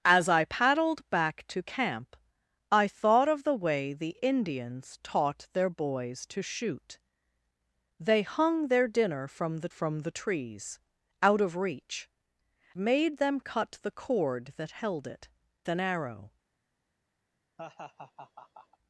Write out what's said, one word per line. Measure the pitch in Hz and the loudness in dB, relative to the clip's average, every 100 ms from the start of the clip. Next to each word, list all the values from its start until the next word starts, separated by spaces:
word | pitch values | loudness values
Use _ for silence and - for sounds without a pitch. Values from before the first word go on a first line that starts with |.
As | 180 180 175 | 8 6 6
I | 165 | 4
paddled | 156 - 247 285 320 311 - | 2 2 2 4 0 -2 -2
back | 180 156 - - | 0 0 -4 -8
to | 185 | -8
camp, | - - 226 113 123 - _ _ _ _ _ | -6 -4 -2 -4 -10 -20 _ _ _ _ _
I | 208 202 | 4 4
thought | - 214 233 285 | 2 4 6 6
of | 302 | 2
the | 302 | 0
way | 254 170 143 139 | 0 0 0 -2
the | 143 160 - | -6 -8 -2
Indians | 254 269 202 131 120 127 - - | 0 0 0 -4 -6 -10 -12 -18
taught | - 185 143 143 - | -2 2 2 -2 -6
their | 185 185 | 0 0
boys | 170 147 131 123 127 - | 0 -2 -2 -6 -10 -10
to | - | -8
shoot. | 180 - 226 139 _ - _ _ _ _ _ _ _ _ _ _ | -8 -6 -6 -6 _ -20 _ _ _ _ _ _ _ _ _ _
They | 170 220 | 2 2
hung | 196 - 320 330 294 | 2 0 2 2 2
their | 247 247 | 2 2
dinner | 233 214 139 139 | 0 0 -2 -8
from | - 165 160 | -4 -4 -4
the | 165 | -8
from | - 160 156 | -4 -4 -2
the | 156 | -6
trees, | - - 175 120 104 - - _ _ _ _ | -6 -4 -4 -4 -10 -14 -16 _ _ _ _
out | 196 208 | 4 4
of | 196 | 2
reach, | 175 190 131 _ - - _ _ _ _ _ _ 180 | 0 -4 -6 _ -12 -12 _ _ _ _ _ _ -4
made | 208 269 320 285 | 2 2 2 0
them | 277 277 | -2 -2
cut | - 226 208 - | -4 -4 -4 -6
the | 208 | -12
cord | - - 240 147 123 131 - | -10 -2 0 2 -2 -8 -12
that | 156 - | -12 -6
held | 220 165 127 | -4 -4 -8
it, | - - _ _ _ - | -14 -18 _ _ _ -4
an | 170 | -2
arrow. | 185 175 135 104 101 _ _ _ _ _ _ _ _ _ _ _ _ - 160 - 151 _ 139 - 135 - 123 - - _ | -2 -2 -6 -10 -18 _ _ _ _ _ _ _ _ _ _ _ _ -18 -18 -16 -20 _ -20 -20 -20 -20 -20 -20 -20 _